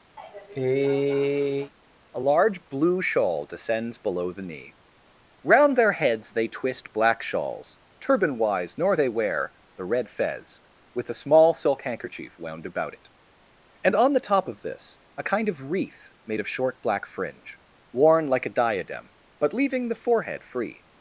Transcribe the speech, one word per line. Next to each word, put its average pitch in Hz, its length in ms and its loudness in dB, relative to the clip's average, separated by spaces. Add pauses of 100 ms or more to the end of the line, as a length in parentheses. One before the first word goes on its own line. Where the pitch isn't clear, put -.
(2250)
A 127 60 -6
large 170 500 2
blue 175 320 2
shawl 90 460 0
descends 113 500 -4
below 90 360 -2
the 95 100 -10
knee. 78 320 -12 (720)
Round 262 320 6
their 220 160 4
heads 117 400 0
they 113 160 0
twist - 440 -6
black 110 300 2
shawls, 69 560 -6 (220)
turban 185 360 2
wise, 98 400 -2
nor 180 200 2
they 143 140 2
wear 98 440 -2 (220)
the 95 100 -8
red 113 240 -2
fez, 76 540 -6 (320)
with 123 160 -4
a - 100 -4
small 160 320 6
silk 143 300 0
handkerchief - 560 -8
wound 80 260 -10
about 85 300 -6
it; - 160 -20 (760)
and 196 100 4
on 262 200 2
the 254 60 2
top 196 280 0
of - 140 -14
this, - 380 -10 (180)
a 143 40 -8
kind 214 260 -2
of 135 160 -8
wreath - 480 -6 (120)
made 110 160 -4
of 101 80 -4
short 127 340 -4
black 101 240 -2
fringe, - 540 -8 (320)
worn 156 380 4
like 127 160 0
a 107 100 -6
diadem, 95 560 -2 (300)
but 147 120 0
leaving 254 360 0
the 220 120 -6
forehead 170 440 -2
free. 107 400 -6 (160)